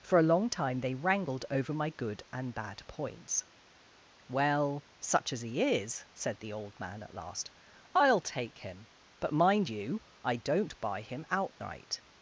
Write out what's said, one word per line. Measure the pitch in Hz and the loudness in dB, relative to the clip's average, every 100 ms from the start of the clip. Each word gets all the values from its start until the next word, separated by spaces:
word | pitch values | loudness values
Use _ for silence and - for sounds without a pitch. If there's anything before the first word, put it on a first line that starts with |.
For | - 180 | 6 6
a | |
long | 160 170 233 | 8 6 4
time | - 139 127 | 0 -2 0
they | 127 | -2
wrangled | 131 175 196 165 131 - | 0 2 2 0 -4 -2
over | 139 127 | -2 0
my | 156 151 | -2 -2
good | - 117 104 - | -2 -4 -4 -8
and | 127 131 | -6 -6
bad | 113 104 101 - | -6 -8 -10 -12
points. | - 143 170 - - - - - - - - - - - | -8 -8 -8 -6 -6 -6 -20 -20 -20 -20 -20 -20 -20 -4
"Well, | 127 143 147 143 143 - - | 2 4 4 2 -2 -8 -14
such | - 170 - | 0 0 0
as | 120 | -6
he | 117 127 | -4 0
is," | 277 139 101 - - | 2 2 -2 -10 -12
said | - 127 104 | -6 -6 -4
the | 110 | -6
old | 107 101 - | -6 -8 -8
man | 92 104 | -10 -8
at | 104 | -10
last, | 101 85 - - - - - - | -10 -8 -10 -10 -14 -20 -20 -2
"I'll | 359 285 214 | 4 6 4
take | - 139 117 - | 0 -6 -6 -8
him, | 98 92 110 - - - | -12 -12 -18 -20 -20 -6
but | - | 0
mind | 151 180 208 165 | 4 6 6 2
you, | 107 101 214 - - | -2 -2 -4 -6 -4
I | 123 120 | -2 0
don't | 139 160 180 - | 2 2 0 -2
buy | 107 98 | -4 -4
him | 110 131 160 | -6 -8 -2
outright. | 185 196 - 101 - - - - - | -2 -2 -6 -10 -10 -8 -10 -10 -20